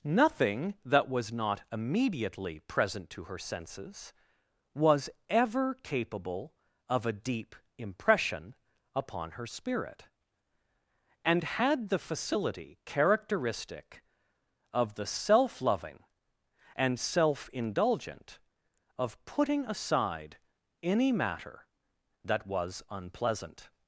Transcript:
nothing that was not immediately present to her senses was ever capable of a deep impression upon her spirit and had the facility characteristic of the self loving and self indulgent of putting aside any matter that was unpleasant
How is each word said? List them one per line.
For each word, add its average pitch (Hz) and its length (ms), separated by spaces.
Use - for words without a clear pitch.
nothing 156 680
that 135 260
was 120 220
not 110 300
immediately 113 840
present 98 540
to 90 140
her 92 120
senses - 760
was 147 380
ever 247 460
capable 107 800
of 123 160
a 113 80
deep 113 420
impression 101 800
upon 87 360
her 120 140
spirit - 640
and 170 200
had 240 460
the 185 100
facility 123 840
characteristic 147 1160
of 113 220
the 104 100
self - 560
loving 90 400
and 127 200
self 156 520
indulgent 127 920
of 120 280
putting 285 400
aside 101 720
any 220 300
matter 107 560
that 104 240
was 92 420
unpleasant 95 800